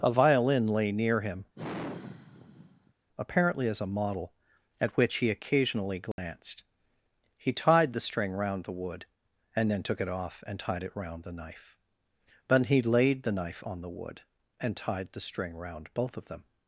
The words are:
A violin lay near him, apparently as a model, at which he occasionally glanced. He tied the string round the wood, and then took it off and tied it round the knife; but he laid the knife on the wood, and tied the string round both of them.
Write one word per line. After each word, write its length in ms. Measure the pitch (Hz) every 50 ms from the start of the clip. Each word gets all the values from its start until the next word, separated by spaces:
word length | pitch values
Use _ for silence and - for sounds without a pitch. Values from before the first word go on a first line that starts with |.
| -
A 80 | 123
violin 560 | 117 123 135 156 143 127 120 131 143 127 113
lay 240 | 107 107 110 107 104
near 300 | 101 107 113 113 117 110
him, 240 | 101 104 90 95 104 _ _ - - - - - - - - - - - - - - - - - - - - - - - - _ _ _ _ _ _ _ _
apparently 500 | - - - - 185 175 175 - 139 127
as 140 | 113 104 -
a 60 | 104
model, 460 | 95 101 104 104 101 101 92 85 - _ _ _ _ _ _ _ _ _ _
at 160 | 123 117 -
which 200 | - 123 113 -
he 160 | - 123 113
occasionally 680 | 101 _ - - 147 139 131 - - 113 95 98 95 87
glanced. 640 | - - - - 90 85 - - - - - - _ _ _ _ _ _ _ _ _ _ _ _ _ _ _
He 140 | _ - 135
tied 400 | 120 - - 160 165 165 165 135
the 80 | 117 117
string 320 | - - - 120 104 95
round 320 | 95 98 101 101 98 95 90
the 80 | -
wood, 340 | 92 90 90 90 85 87 - _ _ _ _ _ _ _ _ _ _
and 160 | 113 113 107
then 120 | 104 98
took 160 | 92 - 107 -
it 100 | 101 90
off 340 | 92 92 90 85 - - -
and 120 | - 101 95
tied 240 | - - 92 90
it 120 | 90 95 -
round 280 | 104 95 82 82 82
the 100 | 85 90
knife; 460 | 87 85 85 80 - - - - _ _ _ _ _ _ _ _ _ _ _ _ - _ _
but 200 | - 131 131 123
he 160 | 104 139 135
laid 400 | 117 117 117 120 127 135 139 131
the 80 | 131 120
knife 320 | 104 92 87 85 - - -
on 180 | 107 95 87
the 80 | 87 87
wood, 320 | 87 90 87 82 82 - _ _ _ _ _ _ _ _
and 160 | - 120 98
tied 360 | - - - 101 92 95 -
the 80 | - 107
string 340 | - - - - 95 87 85
round 360 | 82 87 87 82 80 80 - _
both 240 | 120 123 127 - -
of 80 | -
them. 180 | - 82 80 - _ _ _ _